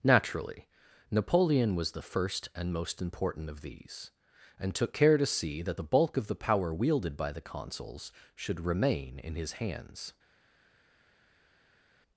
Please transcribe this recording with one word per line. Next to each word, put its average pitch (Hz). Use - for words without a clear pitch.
Naturally -
Napoleon 123
was 82
the 80
first -
and 87
most 85
important 85
of 73
these, -
and 98
took -
care 151
to 143
see 151
that -
the 87
bulk 147
of 113
the 104
power 92
wielded 98
by 73
the 78
consuls -
should 85
remain 85
in 80
his 80
hands. -